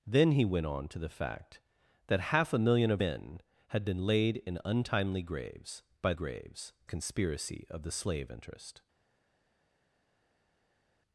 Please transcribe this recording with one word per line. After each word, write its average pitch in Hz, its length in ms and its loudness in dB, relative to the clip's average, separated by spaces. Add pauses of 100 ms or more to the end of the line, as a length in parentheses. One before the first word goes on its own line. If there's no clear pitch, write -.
Then 143 260 6
he 139 140 6
went 90 200 2
on 71 240 -4
to - 100 -10
the 80 100 -4
fact - 500 -6 (480)
that 95 240 2
half 156 220 2
a 127 60 2
million 117 320 6
of 101 120 2
men 73 440 -4 (280)
had 104 160 -2
been 92 200 -2
laid 110 320 4
in 90 280 -6
untimely 98 560 0
graves - 640 -8 (180)
by 90 120 2
graves 65 640 -8 (100)
conspiracy - 880 -4
of 78 140 -10
the 82 80 -6
slave 71 380 -4
interest. - 520 -16 (2250)